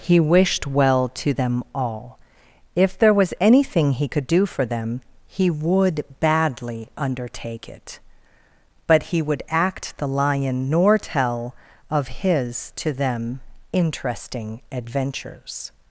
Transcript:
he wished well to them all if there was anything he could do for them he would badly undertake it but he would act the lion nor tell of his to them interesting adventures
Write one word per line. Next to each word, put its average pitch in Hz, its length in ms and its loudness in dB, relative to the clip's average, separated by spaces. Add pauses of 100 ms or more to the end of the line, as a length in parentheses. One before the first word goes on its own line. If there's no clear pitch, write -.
he 175 180 4
wished 175 460 4
well 135 440 2
to - 240 -2
them 123 300 0 (120)
all 120 440 -6 (560)
if 180 220 2
there 214 160 6
was 196 260 2
anything 208 520 4
he 135 160 0
could 139 180 -2
do 185 220 2
for - 180 -2
them 113 360 -4 (280)
he 185 200 0
would 165 540 0 (160)
badly 127 680 -2 (100)
undertake 123 720 -6
it - 300 -18 (880)
but 160 160 4
he 165 180 -2
would 147 280 -4
act 170 500 -4
the 143 80 -4
lion 135 600 -2
nor 185 280 4
tell 123 580 -2 (360)
of 147 160 0
his 135 680 -2
to 156 140 -2
them 127 500 -4 (300)
interesting 120 880 -4 (120)
adventures 131 1000 -6 (180)